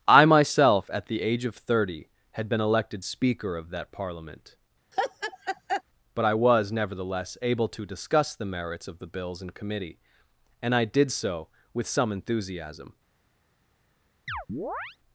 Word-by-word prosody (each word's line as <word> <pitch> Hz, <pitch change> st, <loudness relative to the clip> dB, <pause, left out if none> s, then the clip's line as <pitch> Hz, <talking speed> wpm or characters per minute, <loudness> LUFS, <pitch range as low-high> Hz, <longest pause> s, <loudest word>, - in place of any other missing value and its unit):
I 150 Hz, -, +13 dB
myself, 150 Hz, -, +7 dB
at 100 Hz, -, -4 dB
the 110 Hz, -, -3 dB
age 120 Hz, +2 st, 0 dB
of 115 Hz, -4 st, -3 dB
thirty, 105 Hz, -9 st, -1 dB, 0.2 s
had 110 Hz, -1 st, -6 dB
been 115 Hz, -2 st, +1 dB
elected 105 Hz, -3 st, +1 dB
Speaker 120 Hz, -6 st, -1 dB
of 80 Hz, 0 st, -10 dB
that 85 Hz, -3 st, -7 dB
Parliament. 85 Hz, -5 st, -10 dB, 1.6 s
But 115 Hz, -, 0 dB
I 110 Hz, -, +5 dB
was, 110 Hz, -2 st, +5 dB
nevertheless, 95 Hz, -4 st, -4 dB
able 120 Hz, -2 st, +1 dB
to 105 Hz, -, -9 dB
discuss 150 Hz, -, +1 dB
the 115 Hz, -8 st, -7 dB
merits 85 Hz, -2 st, -7 dB
of 85 Hz, -4 st, -12 dB
the 90 Hz, -, -12 dB
bills 90 Hz, +1 st, -8 dB
in 90 Hz, -, -9 dB
committee, 105 Hz, -3 st, -7 dB, 0.6 s
and 120 Hz, +1 st, +1 dB
I 120 Hz, -2 st, +4 dB
did 140 Hz, +4 st, +3 dB
so 80 Hz, -7 st, -3 dB, 0.3 s
with 120 Hz, -1 st, -3 dB
some 125 Hz, -7 st, +1 dB
enthusiasm. 95 Hz, -6 st, -6 dB
105 Hz, 140 wpm, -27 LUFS, 90-115 Hz, 1.6 s, I